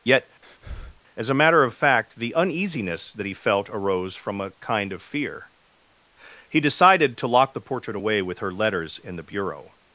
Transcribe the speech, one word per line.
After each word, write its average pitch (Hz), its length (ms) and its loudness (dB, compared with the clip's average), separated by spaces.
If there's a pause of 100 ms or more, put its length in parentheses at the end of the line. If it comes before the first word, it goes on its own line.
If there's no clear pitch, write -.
Yet, 123 240 4 (880)
as 113 140 -4
a 131 40 2
matter 156 300 6
of 117 100 0
fact, 127 420 0
the 117 180 -6
uneasiness 160 760 -2
that 104 140 -8
he 98 80 -6
felt 101 360 0
arose 95 460 -2
from 101 240 -6
a 98 200 -6
kind 101 320 -2
of 90 100 -12
fear. 117 480 -8 (1000)
He 160 100 0
decided 151 580 4
to 135 100 -4
lock 123 260 4
the 120 80 -8
portrait 113 360 -8
away 104 260 0
with 90 180 -6
her 98 120 -4
letters 92 480 -2
in 92 160 -12
the 85 80 -10
bureau. 92 520 -8 (180)